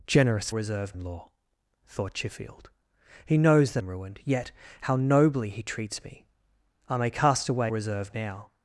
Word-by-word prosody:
"Generous 115 -7 +4
reserve 105 -3 -5
in 90 -2 -13
law!" 90 -1 -11 0.6
thought - - -7
Chiffield. - - -9 0.5
"He 155 - +3
knows 155 -5 +6
that - - -2
am - - -2
ruined. 95 +2 -11
Yet 130 -3 -1 0.3
how 130 - +1
nobly 135 -3 +4
he 110 +3 -9
treats 110 -1 -6
me! - - -19 0.6
I 125 - -1
may 120 -1 0
cast 140 -1 +3
away 120 -4 0
reserve 105 -2 -4
now." 105 -2 -8
110 Hz, 160 wpm, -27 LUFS, 100-130 Hz, 0.6 s, knows